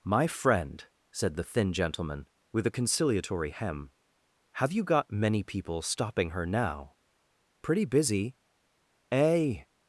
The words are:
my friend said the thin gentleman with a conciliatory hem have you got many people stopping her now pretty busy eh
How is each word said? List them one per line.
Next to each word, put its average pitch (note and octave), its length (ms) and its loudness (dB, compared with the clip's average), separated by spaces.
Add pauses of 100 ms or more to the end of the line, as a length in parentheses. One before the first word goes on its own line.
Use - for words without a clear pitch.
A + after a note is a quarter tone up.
my A2+ 240 2
friend F#2 580 0 (260)
said F2 240 -2
the E2 80 -4
thin G2 300 0
gentleman D#2+ 540 -2 (240)
with A2 140 0
a A2+ 60 2
conciliatory G2+ 800 0
hem D2 420 -6 (640)
have C3+ 180 0
you G#3+ 120 -2
got E3 280 2
many G#2 320 2
people E2+ 380 -4
stopping G2+ 500 -2
her F2 140 -4
now E2+ 500 -4 (680)
pretty F#3+ 240 0
busy B2 500 0 (760)
eh D3 520 2 (240)